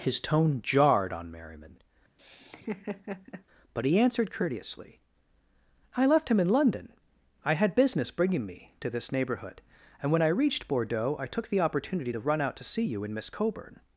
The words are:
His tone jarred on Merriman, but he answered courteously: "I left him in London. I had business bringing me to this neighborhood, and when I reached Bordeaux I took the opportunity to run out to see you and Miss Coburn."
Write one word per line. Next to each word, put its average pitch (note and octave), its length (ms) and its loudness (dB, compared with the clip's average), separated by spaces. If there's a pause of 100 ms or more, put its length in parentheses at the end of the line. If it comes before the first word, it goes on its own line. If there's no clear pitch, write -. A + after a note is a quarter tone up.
His B2+ 180 0
tone D#3 440 2
jarred A#2+ 500 4
on E2+ 180 -8
Merriman, D#2+ 520 -16 (1900)
but A#2 100 -2
he D#3 160 4
answered A#3 300 2
courteously: - 720 -8 (960)
"I B3+ 80 4
left D4+ 240 4
him A3 100 4
in F3 120 2
London. A3 420 2 (500)
I D#3 120 2
had F#3 200 0
business B3 360 2
bringing F3 340 0
me - 340 -16
to B2 120 -4
this A#2 200 -4
neighborhood, B2 520 -4 (400)
and C#3+ 80 0
when E3 100 4
I D#3+ 160 4
reached C#4 300 0
Bordeaux A#2 520 0
I C#3 60 -6
took - 220 -6
the G3 120 0
opportunity D3+ 540 -2
to A2+ 80 -4
run D3 220 0
out C3+ 160 -2
to - 80 -10
see - 180 -2
you A2+ 220 -2
and G#2+ 100 -6
Miss G#2+ 160 -6
Coburn." - 520 -6 (160)